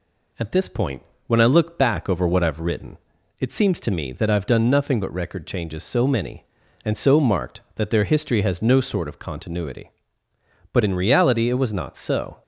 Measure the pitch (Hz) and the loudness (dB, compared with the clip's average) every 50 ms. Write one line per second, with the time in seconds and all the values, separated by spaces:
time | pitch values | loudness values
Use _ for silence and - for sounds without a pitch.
0 | _ _ _ _ _ _ _ - 117 - - 185 190 - - - 98 71 69 60 | _ _ _ _ _ _ _ -8 -6 0 0 0 0 0 -2 -4 -2 -2 -4 -8
1 | _ _ _ _ _ - 117 113 113 120 135 170 165 - - - 135 120 107 - | _ _ _ _ _ 0 4 4 4 6 6 4 2 2 -2 -2 0 0 0 -2
2 | - - 92 82 90 85 87 90 85 82 73 78 80 85 78 - - 55 - - | -2 -2 0 0 2 2 2 2 2 0 -2 -2 -4 -4 -4 -4 -8 -14 -16 -18
3 | _ _ _ _ _ _ _ _ 135 123 - - 214 196 175 - - - 98 85 | _ _ _ _ _ _ _ _ -6 -6 0 0 2 2 2 0 -2 -2 -2 -2
4 | 73 65 64 - 113 104 107 101 98 - 120 113 113 120 139 143 139 - 135 107 | -4 -6 -2 -2 0 2 2 0 2 2 2 4 4 4 2 2 2 0 -2 -2
5 | 95 - - 90 87 - - 90 80 - - 92 82 80 78 78 - - - 120 | -2 -4 -4 -6 -6 -4 -6 -10 -8 -6 -6 -6 -6 -6 -8 -8 -10 -2 0 0
6 | 123 139 135 107 78 60 55 - _ _ _ _ _ _ _ _ _ 110 107 - | 2 2 0 -2 -2 -6 -10 -14 _ _ _ _ _ _ _ _ _ -4 -4 0
7 | - 139 135 156 151 120 98 73 62 - _ - _ _ _ - 107 - 117 107 | 2 4 4 4 4 2 2 0 -2 -6 _ -20 _ _ _ -6 -2 0 2 0
8 | 101 - 151 147 - - 123 107 98 101 90 - 110 113 127 135 127 - - 98 | 2 2 0 0 0 0 0 2 2 0 0 0 2 4 4 2 2 0 -4 -4
9 | 82 71 73 _ - - 78 76 - 87 85 87 85 71 64 50 50 - _ _ | -4 -4 -8 _ -10 -10 -10 -8 -8 -6 -6 -6 -6 -6 -8 -12 -16 -18 _ _
10 | _ _ _ _ _ _ _ _ _ _ _ _ _ _ - 127 107 101 95 90 | _ _ _ _ _ _ _ _ _ _ _ _ _ _ 0 2 2 2 0 0
11 | 92 104 131 175 180 143 117 113 117 120 123 127 135 110 107 95 71 65 _ - | 2 2 4 4 4 2 2 2 0 0 0 0 -2 -2 -2 -4 -4 -6 _ -12
12 | - - 143 101 58 50 - _ _ | -6 -4 -4 -4 -4 -6 -12 _ _